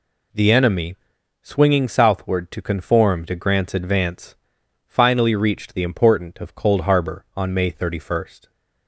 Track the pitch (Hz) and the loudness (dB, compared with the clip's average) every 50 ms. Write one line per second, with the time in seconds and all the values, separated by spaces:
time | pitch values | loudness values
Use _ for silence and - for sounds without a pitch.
0 | _ _ _ _ _ _ _ 104 104 104 110 127 135 113 95 90 82 82 90 _ | _ _ _ _ _ _ _ 0 2 4 4 4 2 2 0 -2 -4 -8 -10 _
1 | _ _ _ _ _ _ _ _ _ - - - 147 147 143 139 135 120 - - | _ _ _ _ _ _ _ _ _ -10 0 2 2 4 4 0 -2 -2 2 4
2 | 120 110 98 - - - 95 90 87 _ - 104 - - 101 95 - - 117 117 | 4 4 2 0 -4 -4 -4 -4 -4 _ -12 -10 -6 -4 -6 -6 0 2 4 4
3 | 110 101 92 85 82 - 92 85 - 98 98 98 92 - - 92 90 90 98 95 | 4 4 2 -2 -4 -8 -8 -4 -2 0 0 0 -2 -2 -4 -6 -2 -2 -2 0
4 | 90 87 87 - - - _ _ _ _ _ _ _ _ _ _ _ _ _ - | 0 -2 -6 -10 -20 -20 _ _ _ _ _ _ _ _ _ _ _ _ _ 0
5 | 120 123 127 123 117 117 110 101 107 107 101 - - - _ 95 90 85 82 - | 2 2 2 0 0 0 0 0 0 -2 -2 -4 -8 -12 _ -6 -6 -6 -2 2
6 | 120 113 110 85 87 82 - - 90 - _ - - 107 101 95 85 98 95 90 | 2 2 2 2 -4 -12 -12 -14 -14 -14 _ -4 0 0 0 0 2 2 2 2
7 | 85 82 - - _ _ _ 98 95 95 92 92 92 90 - _ 92 85 85 80 | 0 -2 -10 -12 _ _ _ -6 -6 -4 -2 -2 -2 -4 -4 _ -6 -6 -6 -8
8 | - - 87 82 80 - - - _ _ _ _ _ _ _ _ _ | -6 -6 -6 -6 -6 -10 -20 -20 _ _ _ _ _ _ _ _ _